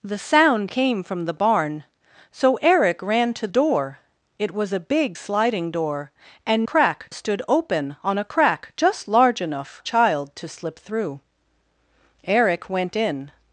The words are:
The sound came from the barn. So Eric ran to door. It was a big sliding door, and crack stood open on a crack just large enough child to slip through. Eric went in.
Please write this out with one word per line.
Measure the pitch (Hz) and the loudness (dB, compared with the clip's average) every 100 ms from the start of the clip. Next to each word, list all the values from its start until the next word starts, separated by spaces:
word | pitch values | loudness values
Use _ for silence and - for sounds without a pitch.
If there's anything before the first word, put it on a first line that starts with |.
The | 202 208 | -8 -10
sound | - 302 311 226 196 | 2 4 6 2 -2
came | 254 262 220 | 0 0 0
from | 180 180 | -4 -4
the | 160 | -4
barn. | 151 208 208 151 151 - _ _ _ _ | 0 2 2 0 -6 -12 _ _ _ _
So | - 262 262 | 0 2 4
Eric | 320 370 202 175 | 4 4 4 0
ran | 185 226 240 | -2 0 0
to | 233 208 | -2 -2
door. | 214 311 180 135 135 _ _ _ _ | 0 2 0 -2 -8 _ _ _ _
It | 202 | -6
was | 196 202 | -4 -4
a | 190 | -4
big | 165 302 277 165 | 0 0 0 -4
sliding | - 208 233 214 170 | -4 0 0 0 -4
door, | 165 160 147 143 _ - - | -4 -4 -4 -8 _ -20 -12
and | - 220 | -2 -2
crack | 226 311 226 151 - | 2 2 2 0 -14
stood | - - 202 - | -10 -4 -4 0
open | 202 - 165 139 143 | 0 2 -4 -2 -4
on | 190 202 | -4 -2
a | |
crack | 208 - 277 160 - - | -2 2 2 2 -8 0
just | 339 - - | 0 0 0
large | 214 254 226 | 4 4 2
enough | 170 143 139 - - | -6 -6 -10 -14 -2
child | 233 226 151 143 - | 2 2 2 -6 -12
to | 165 | -14
slip | - 165 - | -10 -10 -10
through. | - 220 185 139 _ _ _ _ _ _ _ _ _ _ - | -8 -6 -6 -8 _ _ _ _ _ _ _ _ _ _ -2
Eric | 214 220 170 - | 0 0 -2 -4
went | 185 180 214 | -4 -4 -2
in. | 220 139 139 _ _ | -2 -4 -10 _ _